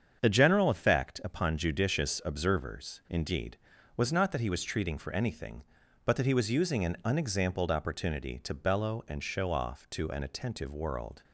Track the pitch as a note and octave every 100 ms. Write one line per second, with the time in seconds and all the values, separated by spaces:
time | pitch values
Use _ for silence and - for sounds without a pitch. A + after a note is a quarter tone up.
0 | _ _ A#2 G2+ D3 G3+ F#3 G2+ - D#2
1 | C2 - - - E2+ D#2 E2 D2 F#2+ -
2 | C#2 - - C#2+ F2 F#2 B1+ G#1+ - -
3 | _ E2+ D#2 E2 A1+ - _ - - -
4 | A#2+ E3+ G3 D3 A2+ F2 - A2 F2 D2
5 | - F2+ A2+ - A1 A#1 - _ _ _
6 | - A#2+ B2+ B2+ G#2+ B2+ F3 B2+ E2+ F2
7 | - D3 C3+ G2 F#2 F2+ F2 D#2+ D#2+ -
8 | F2+ D2 C2 A#1+ - C#2+ F#2 G2 G#2+ A2+
9 | - C#2+ - - F#2 D2+ B1 C#2 - -
10 | D#2 C#2+ C#2 - B2 - C#2 D2 D#2 B1
11 | A1 C2+ -